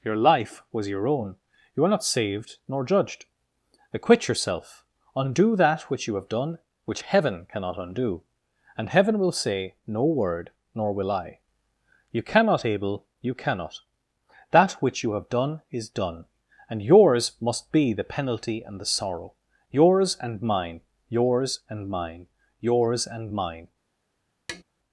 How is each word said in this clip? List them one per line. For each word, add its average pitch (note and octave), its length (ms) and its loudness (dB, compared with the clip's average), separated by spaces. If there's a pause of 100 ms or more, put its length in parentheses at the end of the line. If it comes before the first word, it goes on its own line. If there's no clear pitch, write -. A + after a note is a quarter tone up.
Your A2 120 -2
life B2 560 2
was G#2+ 160 -4
your G2+ 200 -4
own; A2+ 280 -4 (400)
you C#3 100 2
are G3+ 80 2
not - 100 -2
saved G#2+ 540 -4 (100)
nor C3 160 -6
judged! F3 440 0 (680)
acquit A#3 340 4
yourself - 560 -4 (320)
undo C3+ 400 2
that D#3+ 360 0
which B2+ 160 -4
you G#2+ 80 -2
have F#2+ 120 -6
done, D3 300 -4 (280)
which - 180 -6
Heaven A2+ 460 0
cannot F2+ 280 -6
undo F#2 460 -4 (540)
and A2 140 -6
Heaven G3+ 280 2
will F#3 140 0
say F#2+ 420 -4 (100)
no A2 200 -2
word F#2 460 -2 (220)
nor G#2+ 200 -2
will G2 180 -2
I. F2+ 300 -6 (680)
You A#2 120 -4
cannot, G#3 400 2
Abel, G2+ 440 -4 (120)
you B2 160 -4
cannot. F#2+ 460 -6 (720)
That F#3 300 6
which C3 220 0
you G#2+ 120 0
have G2 120 -6
done C#3 420 -2
is A2+ 200 -8
done, E2+ 380 -6 (420)
and A2 120 -4
yours C3 600 6
must A#2 320 -4
be D3 180 4
the G2 140 -2
penalty A#2 580 -4
and G2 160 -14
the G2+ 60 -12
sorrow F#2 480 -6 (360)
yours F3+ 520 6
and A#2 200 -6
mine F2+ 380 -2 (300)
yours B2 500 0 (100)
and G#2 200 -10
mine F2 380 -8 (320)
yours A#2+ 480 0
and A2+ 260 -10
mine." E2+ 380 -6 (1200)